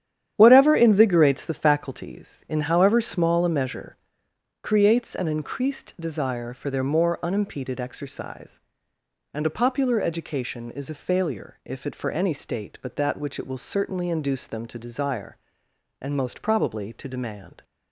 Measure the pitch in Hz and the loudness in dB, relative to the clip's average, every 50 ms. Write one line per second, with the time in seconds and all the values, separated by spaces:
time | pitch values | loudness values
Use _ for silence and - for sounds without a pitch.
0 | _ _ _ _ _ _ _ - 214 240 254 269 269 302 302 - 240 226 202 190 | _ _ _ _ _ _ _ 8 10 10 10 10 8 8 6 6 6 6 8 6
1 | 226 202 180 170 156 139 139 - - - 151 - - 151 147 143 - - 127 - | 6 6 8 6 6 6 4 0 -4 -8 -6 0 2 2 2 2 -2 -10 -10 -10
2 | - 73 62 - - - - - _ - 151 156 147 147 165 175 185 202 214 233 | -12 -12 -12 -14 -16 -20 -20 -20 _ -4 -4 -2 0 0 2 4 4 4 4 2
3 | 220 - - 180 170 165 170 175 175 175 165 143 131 127 - 101 - - - _ | 0 -2 -2 0 0 2 2 2 0 0 0 0 -2 -2 -6 -10 -12 -12 -18 _
4 | _ _ _ _ _ _ _ _ _ _ _ _ - - 214 208 202 208 226 247 | _ _ _ _ _ _ _ _ _ _ _ _ -4 0 2 4 6 4 4 2
5 | - - - - 180 160 151 156 151 - - - 247 277 170 - - - - - | 0 -4 -6 -4 -2 -2 -2 -2 -4 -6 -6 -2 -2 -2 -2 -6 -14 -18 -14 -8
6 | 165 165 147 156 139 131 123 120 120 120 127 - - 143 127 135 131 139 151 160 | -8 -6 -4 -2 -2 -2 -2 -4 -6 -8 -10 -6 -6 -4 -2 0 0 2 2 2
7 | 170 170 175 - - 196 190 208 208 202 - 147 131 131 127 123 123 127 - - | 2 2 0 -2 -2 -2 0 0 -2 -2 -4 -8 -6 -4 -4 -4 -6 -8 -8 -12
8 | 143 135 - - - - - - - - - _ _ _ _ _ _ _ _ _ | -12 -10 -8 -10 -10 -10 -10 -14 -16 -20 -20 _ _ _ _ _ _ _ _ _
9 | _ _ _ _ _ _ - 143 147 156 - - 233 262 262 277 269 247 247 214 | _ _ _ _ _ _ -8 -2 -2 -2 0 2 0 0 2 0 0 0 0 0
10 | 156 - 156 170 - - - 135 123 - - 120 120 117 - 143 135 131 156 - | 0 -2 -4 -4 -8 -4 -4 -4 -4 -4 -8 -8 -10 -8 -8 -8 -8 -8 -10 -10
11 | - - 180 185 185 165 120 98 - - _ _ _ - 165 - - 143 - - | -4 -2 0 0 0 -2 -4 -8 -10 -16 _ _ _ -10 -10 -8 -8 -10 -8 -6
12 | - 143 - 156 196 185 147 - - - 139 113 104 82 - - - 127 _ - | -6 -4 -2 0 -2 -2 -2 -4 -6 -6 -6 -6 -6 -10 -14 -12 -12 -8 _ -2
13 | 143 143 - - 147 143 - - - - 131 123 - - - 202 - - 185 180 | -2 -2 -2 -4 -6 -6 -6 -8 -6 -6 -8 -8 -8 -4 -4 -4 -2 -2 -4 -4
14 | 180 175 170 160 143 139 135 131 - - 117 110 117 113 - 113 113 120 117 - | -2 -2 -2 -2 -2 -2 -4 -4 -6 -8 -8 -8 -8 -8 -10 -12 -12 -10 -6 -4
15 | 143 143 131 107 95 85 - _ _ _ _ _ _ _ _ _ _ _ _ _ | -4 -4 -4 -6 -8 -12 -18 _ _ _ _ _ _ _ _ _ _ _ _ _
16 | - 143 143 139 131 123 - - - 214 220 214 165 120 113 110 101 107 110 - | -8 -4 -2 -2 -2 -4 -6 -6 -2 0 0 0 0 -2 -2 -6 -8 -8 -10 -10
17 | - 131 131 123 127 113 107 101 82 82 - - _ _ _ _ _ _ | -10 -8 -6 -6 -6 -8 -8 -10 -16 -18 -20 -20 _ _ _ _ _ _